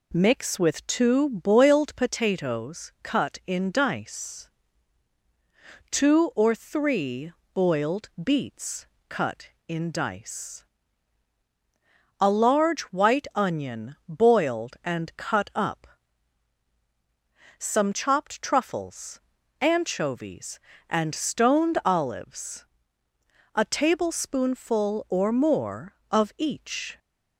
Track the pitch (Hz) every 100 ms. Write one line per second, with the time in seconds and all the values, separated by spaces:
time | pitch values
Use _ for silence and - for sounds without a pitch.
0 | _ 170 196 - - - 165 - - -
1 | 240 262 294 208 202 214 277 294 302 -
2 | 247 - 220 185 135 117 117 170 - _
3 | - 220 143 - - 185 190 214 277 123
4 | 110 - - - - _ _ _ _ _
5 | _ _ _ _ _ _ - - _ -
6 | 285 302 330 - 220 220 - 311 294 233
7 | 139 123 170 _ _ - 180 151 147 196
8 | - - 170 277 127 - - - - _
9 | _ - 139 - - _ - 165 170 160
10 | 127 92 - - - - _ _ _ _
11 | _ _ _ _ _ _ _ _ _ _
12 | _ _ 202 208 233 285 320 320 - 180
13 | 208 277 - - 196 160 139 113 110 147
14 | - 156 233 226 147 117 117 - 175 170
15 | 165 - - 214 202 - 196 - - _
16 | _ _ _ _ _ _ _ _ _ _
17 | _ _ _ _ - _ - 214 202 202
18 | - 277 - - - 277 - 113 95 -
19 | - - _ _ _ _ 294 339 330 -
20 | 151 123 104 90 - - _ - _ 165
21 | 160 - - - 240 294 330 302 190 180
22 | 135 98 - - - - _ _ _ _
23 | _ _ _ _ _ - 160 - 302 339
24 | 339 - - 262 254 254 - 220 208 214
25 | - 185 202 240 311 220 107 101 180 _
26 | _ 214 214 - 311 185 - - - -
27 | _ _ _